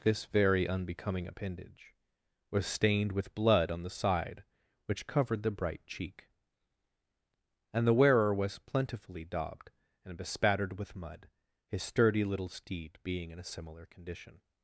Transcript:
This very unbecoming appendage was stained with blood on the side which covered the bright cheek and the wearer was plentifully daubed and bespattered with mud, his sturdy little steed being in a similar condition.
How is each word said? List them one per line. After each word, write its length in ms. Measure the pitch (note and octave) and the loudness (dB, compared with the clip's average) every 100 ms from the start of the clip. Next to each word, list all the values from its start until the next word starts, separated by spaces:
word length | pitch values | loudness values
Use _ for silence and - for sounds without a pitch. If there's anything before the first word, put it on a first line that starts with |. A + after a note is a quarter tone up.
This 240 | A2 G#2+ | 2 0
very 420 | - G#2 G2 F#2+ F2+ | 0 4 4 4 2
unbecoming 600 | F#2 F2+ F2 - F#2 E2+ | -2 -4 -6 -4 -4 -6
appendage 680 | - G2 F2 - - - _ _ _ _ _ _ | -8 -8 -8 -12 -18 -20 _ _ _ _ _ _
was 160 | G2+ | -4
stained 460 | F#2+ - G#2+ G#2 G#2 | -2 0 2 2 0
with 240 | G2 - | -2 -4
blood 360 | - A2 G2+ E2 | 0 4 6 4
on 120 | F2 | -2
the 60 | F2+ | -6
side 540 | - G#2 F2 - - - _ _ _ | -2 0 0 -2 -10 -20 _ _ _
which 220 | - G2+ - | -6 -6 -2
covered 360 | D3+ B2+ A2 | -2 0 -2
the 80 | A2 | -2
bright 340 | G2+ F2 - _ | -2 -4 -4 _
cheek 400 | - F2+ - _ _ _ _ _ _ _ _ _ _ _ _ _ _ _ | -8 -8 -10 _ _ _ _ _ _ _ _ _ _ _ _ _ _ _
and 140 | A#2 A#2 | 2 4
the 60 | |
wearer 400 | A#2 C#3 B2 G#2 | 6 8 6 4
was 260 | G2 G2 - | 2 0 -4
plentifully 640 | - C3+ C3 A2 - E2+ | -4 -2 -2 -6 -10 -12
daubed 480 | E2 F2 D2+ - - _ _ _ | -6 -4 -4 -8 -18 _ _ _
and 140 | F#2+ F2 | -14 -10
bespattered 600 | F2+ - G#2+ G2 G2 G2 | -8 2 2 2 -2 -4
with 180 | G2+ | -10
mud, 340 | F#2 E2 D#2 - _ _ _ _ | -10 -12 -14 -20 _ _ _ _
his 160 | G2 | -8
sturdy 420 | - - A2+ G#2+ | -2 4 4 4
little 240 | G2+ G2 F2+ | 0 -2 -6
steed 500 | - - F2 D#2+ _ | -10 -10 -10 -10 _
being 280 | F#2 F2+ E2 | -6 -4 -6
in 60 | E2 | -12
a 60 | |
similar 420 | F2+ - D#2+ D#2+ E2 | -12 -12 -12 -14 -18
condition. 560 | - F2 E2 - - _ _ | -14 -12 -12 -14 -20 _ _